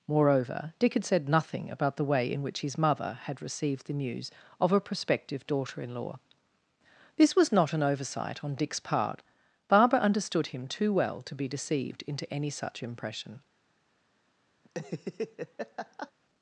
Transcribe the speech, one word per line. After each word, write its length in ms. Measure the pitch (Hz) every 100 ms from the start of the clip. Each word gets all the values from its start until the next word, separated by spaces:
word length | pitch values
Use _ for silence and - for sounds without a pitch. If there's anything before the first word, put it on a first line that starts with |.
| -
Moreover, 640 | 151 147 139 123 - 156 _
Dick 160 | 247
had 100 | 233
said 240 | - 185 139
nothing 420 | 160 - - -
about 260 | - 143 -
the 80 |
way 280 | 143 139 123
in 100 | 143
which 200 | 139 -
his 160 | 147 143
mother 420 | 160 139 95 120
had 180 | - 131
received 440 | 147 - 151 135 -
the 80 |
news 360 | 143 131 123 120 - - -
of 120 | 180
a 80 | 196
prospective 680 | - 202 - 139 - 139 -
daughter 360 | 143 131 -
in 120 | 127
law. 240 | 120 117 135 _ _ _ _ _ _ _ _ - -
This 200 | 302 -
was 160 | 330
not 220 | 202 151
an 80 | 156
oversight 640 | 143 139 131 - - -
on 100 | 147
Dick's 260 | 135 151 -
part; 420 | - 139 110 - _ _ _ _ _
Barbara 320 | 202 240 254
understood 480 | 208 208 - 170 147
him 200 | 131 131
too 260 | - 214
well 280 | 190 113 87
to 120 | - 135
be 140 | 135
deceived 520 | 139 - 147 123 - -
into 240 | 143 -
any 180 | 143 147
such 320 | - - -
impression. 600 | 113 117 110 107 - 110 _ _ _ _ _ _ _ _ _ _ _ _ _ 170 - 160 - - - - 160 - 214 - 220 - - _ _ _